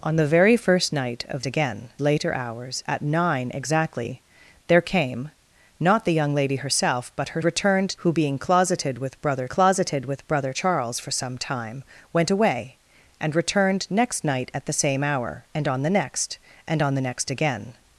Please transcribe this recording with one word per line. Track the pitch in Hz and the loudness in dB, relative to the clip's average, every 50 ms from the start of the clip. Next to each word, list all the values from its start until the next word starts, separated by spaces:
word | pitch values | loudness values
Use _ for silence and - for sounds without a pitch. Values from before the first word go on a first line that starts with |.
| - | -2
On | 160 160 | 0 2
the | 160 156 | 2 4
very | 143 160 170 185 214 240 | 4 6 6 8 8 6
first | 226 - - 180 180 - - | 4 4 4 4 4 2 0
night | 151 147 127 123 120 - - - | -2 -2 -2 -4 -6 -8 -8 -8
of | - 139 117 | -8 -6 -6
again | 139 120 156 151 127 101 104 120 117 - - | -4 -2 -2 -2 -2 -4 -8 -12 -14 -8 0
later | 139 147 147 156 - 170 - | 2 2 2 2 0 -2 -2
hours, | 135 123 120 113 117 123 131 127 - - | -4 -6 -6 -8 -10 -10 -10 -10 -8 -4
at | - 147 - - | -4 -4 -4 -2
nine | 147 151 165 175 175 151 131 127 123 - | 0 0 2 2 0 0 -2 -2 -4 -6
exactly, | 139 127 127 156 160 160 - - 135 113 - - - _ _ _ - - - - - _ | -6 -2 0 0 0 0 -2 -4 -6 -6 -6 -8 -12 _ _ _ -20 -20 -20 -20 -20 _
there | - 170 175 | 4 4 4
came: | 170 - - 185 143 127 - 117 135 151 _ _ _ _ _ _ _ _ _ _ | 4 2 -2 0 0 -2 -4 -8 -10 -10 _ _ _ _ _ _ _ _ _ _
not | 151 180 202 - - | 2 2 2 4 2
the | 180 165 | 2 2
young | 156 147 143 143 | 2 2 2 2
lady | 147 139 135 139 | 0 2 0 -2
herself, | 127 135 135 - - 196 170 135 123 123 - _ | -2 -2 -2 -2 0 0 0 0 -2 -4 -8 _
but | - 139 - | -8 -6 -4
her | - 165 156 | -4 0 0
returned, | 170 160 - - 202 190 190 196 185 - - | 0 0 2 2 2 2 2 2 -2 -4 0
who, | - 175 | 0 2
being | 151 165 151 143 139 | 2 2 0 0 0
closeted | 127 - - 180 180 185 175 180 156 - 143 127 | -4 0 2 4 4 4 2 0 -2 -2 -4 -4
with | 120 135 131 - _ | -4 -8 -8 -8 _
brother | - 151 135 127 170 | -2 -2 -2 -2 -4
closeted | 165 - - 185 190 190 190 180 - - 139 123 | -4 2 4 4 4 4 2 0 0 -2 -4 -2
with | 131 139 - - | -4 -6 -8 -4
brother | - 160 143 135 131 | -2 -2 -2 -2 -2
Charles | 131 - - 185 180 151 123 117 123 - | -6 -2 0 0 0 0 -2 -2 -4 -6
for | - - | -6 -6
some | - - 139 127 127 123 | -6 -6 -4 -6 -8 -8
time, | - - 139 123 113 110 117 139 - _ - - - _ | -6 -6 -4 -6 -6 -8 -10 -14 -16 _ -20 -20 -20 _
went | - 165 165 - | 0 0 2 2
away, | 196 196 220 196 135 120 104 127 - _ _ _ _ _ _ _ _ _ | 2 2 4 2 2 -2 -6 -10 -16 _ _ _ _ _ _ _ _ _
and | - 156 143 | -4 0 0
returned | 170 165 - - 202 196 190 190 190 - - | 0 0 2 2 2 2 4 2 0 -2 -2
next | 180 214 247 - - - - | 0 0 0 0 -2 -2 -2
night | 151 135 131 127 - | 0 0 -2 -4 -6
at | - 139 - | -8 -8 -6
the | - | -4
same | 147 - - 147 135 135 143 | -2 0 0 0 0 0 0
hour, | 147 147 131 120 82 - 120 - _ _ | 0 -2 -2 -2 -4 -8 -10 -16 _ _
and | 156 147 147 | -4 -2 -2
on | 131 131 | -2 0
the | 139 156 | 0 2
next, | 196 196 143 135 - - - - - - _ - - - _ | 2 2 0 0 -6 -8 -8 -8 -8 -16 _ -20 -20 -18 _
and | - 165 151 | -4 0 0
on | 151 139 139 | 2 2 0
the | 135 | 0
next | 131 127 123 - - - | -2 -2 -4 -6 -6 -6
again. | 135 - 156 151 123 101 104 117 120 _ _ _ _ | -2 -2 -2 -2 -2 -4 -8 -14 -16 _ _ _ _